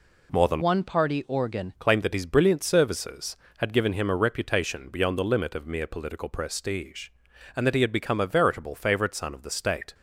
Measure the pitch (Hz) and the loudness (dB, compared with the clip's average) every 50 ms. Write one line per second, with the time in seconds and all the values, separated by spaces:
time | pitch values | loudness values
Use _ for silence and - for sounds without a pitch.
0 | _ _ _ _ _ - - 85 87 82 82 78 170 170 180 190 180 - - 170 | _ _ _ _ _ -2 4 4 4 4 4 2 2 2 2 2 0 0 0 0
1 | 156 147 143 143 - - 135 135 127 117 107 104 92 92 - _ - 113 110 110 | 0 2 0 -4 -4 -4 -2 -2 -2 -2 -4 -6 -8 -8 -12 _ 2 2 4 4
2 | 95 95 - 98 90 85 - 139 175 190 185 147 - - - 175 151 113 - - | 2 0 -2 -2 -4 2 4 4 4 4 2 0 -2 2 4 4 4 2 0 -6
3 | - - - - - - - _ - - _ - 117 110 110 120 110 107 92 98 | -8 -10 -12 -12 -12 -12 -12 _ -20 -20 _ -6 -6 0 0 2 2 2 0 0
4 | 104 101 95 90 107 117 - - - - - 98 82 - - 73 67 - - 87 | 0 0 2 2 0 0 0 -4 -4 0 0 0 0 -2 -6 -10 -12 -12 -2 0
5 | 92 92 92 90 92 107 127 110 82 - - 80 73 80 82 80 78 - - 85 | 0 0 2 0 0 2 0 0 0 -4 -6 -10 -8 -6 -6 -6 -6 -6 -8 -8
6 | 78 76 82 - - 78 - - 80 73 - - - 104 98 92 78 - - - | -8 -8 -8 -8 -8 -8 -6 -6 -6 -6 -8 -6 -6 -4 -4 -4 -6 -10 -14 -16
7 | - - _ _ _ _ _ - - - - 131 117 131 127 135 127 113 107 107 | -16 -16 _ _ _ _ _ -20 -20 -10 -6 0 0 2 4 4 2 4 2 -2
8 | - - 117 107 98 92 - 165 170 104 - - 76 73 71 - - 107 101 98 | 0 0 0 0 0 2 2 4 4 4 2 0 -10 -12 -12 -2 2 2 2 2
9 | 104 101 - - - 76 71 67 - 76 - - - 104 90 - - - - _ | 2 -2 -2 -6 -8 -8 -8 -10 -10 -8 -8 -4 -2 -2 -2 -2 -6 -14 -18 _